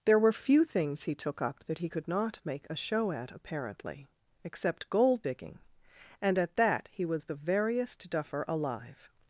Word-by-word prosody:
There 215 0 +9
were 225 0 +8
few 285 +8 +6
things 150 - -1
he 155 - -2
took 145 0 -6
up 140 - -3
that 160 - -4
he 170 0 -4
could 160 0 -6
not 210 +5 -1
make 140 +1 -6
a 160 - -5
show 215 +6 0
at 125 -4 -7
apparently, 140 0 -8 0.4
except 175 0 -3
gold 245 +2 +5
digging, 130 -7 -6 0.6
and 195 -1 +3
at 175 -1 +1
that 230 -2 +4
he 185 -4 -3
was 160 -2 -2
the 155 - -6
veriest 205 - -1
duffer 150 -2 -2
alive. 145 -8 -5
170 Hz, 180 wpm, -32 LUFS, 150-215 Hz, 0.6 s, There